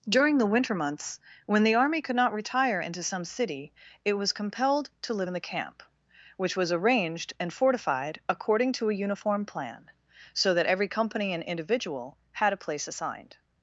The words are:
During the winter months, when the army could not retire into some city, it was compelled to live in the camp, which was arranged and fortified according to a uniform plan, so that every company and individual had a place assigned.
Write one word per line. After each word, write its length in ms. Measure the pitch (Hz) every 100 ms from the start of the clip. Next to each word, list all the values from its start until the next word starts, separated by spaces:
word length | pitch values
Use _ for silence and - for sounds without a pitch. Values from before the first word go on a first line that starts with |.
| -
During 300 | 240 294 294
the 100 | 208
winter 240 | 226 254
months, 460 | 185 147 147 - - - -
when 160 | - 208
the 140 | 220
army 260 | 226 277 320
could 140 | 285
not 180 | 247 247
retire 480 | 214 214 254 262 185
into 220 | 156 170
some 200 | 165 185
city, 480 | 175 - 226 139 147 _ - -
it 100 | 202
was 200 | 202 196
compelled 560 | - 208 208 262 285 277 _
to 100 | -
live 160 | 214 185
in 60 |
the 80 | 180
camp, 420 | - 170 73 - - _ _ - - -
which 180 | 185
was 160 | - 170
arranged 640 | 170 202 254 170 165 - -
and 160 | 175
fortified 680 | - 262 247 - 131 143 - -
according 420 | 180 - 220 254 247
to 100 | 220
a 60 |
uniform 500 | 202 202 196 208 202
plan, 460 | 208 165 123 - - _ _ - -
so 200 | - 196
that 140 | 175 -
every 200 | 185 196
company 460 | 214 226 214 202
and 100 | 170
individual 720 | - 170 160 247 190 139 123 _ _
had 220 | - 208
a 100 | 196
place 240 | - 147 -
assigned. 480 | - 156 - - - _ _